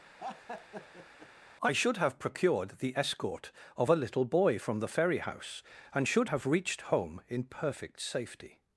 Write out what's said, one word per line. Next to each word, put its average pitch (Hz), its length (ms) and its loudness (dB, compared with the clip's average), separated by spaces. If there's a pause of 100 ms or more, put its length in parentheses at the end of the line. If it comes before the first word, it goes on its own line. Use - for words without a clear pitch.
(1600)
I 131 120 2
should 220 240 2
have 156 200 2
procured 123 600 0
the 127 180 -4
escort - 560 -2 (240)
of 123 140 4
a 170 80 8
little 131 280 0
boy 147 360 4
from 110 180 -2
the 110 80 0
Ferry 160 320 0
House, - 460 -8 (280)
and 135 160 2
should - 240 2
have 135 200 -2
reached - 460 0
home 92 360 0
in 123 140 -2
perfect - 560 -6
safety. - 640 -8 (140)